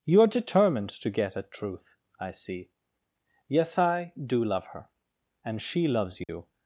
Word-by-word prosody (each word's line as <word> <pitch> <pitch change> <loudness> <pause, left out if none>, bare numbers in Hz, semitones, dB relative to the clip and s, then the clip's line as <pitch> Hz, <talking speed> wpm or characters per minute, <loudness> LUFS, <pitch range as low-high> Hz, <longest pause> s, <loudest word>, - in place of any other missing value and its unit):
"You 180 +7 +8
are 225 - +9
determined 195 - +3
to 115 - -5
get 100 -2 -2
at 100 0 -8
truth, 100 -4 -9 0.2
I - - -6
see. 90 0 -10 0.8
Yes; 165 +3 +1
I 175 -1 +2
do 125 -2 +1
love 95 -5 -2
her." - - -15 0.6
"And 110 -1 -5
she 170 -2 0
loves 105 -9 -1
you - - -9
125 Hz, 160 wpm, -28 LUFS, -, 0.8 s, are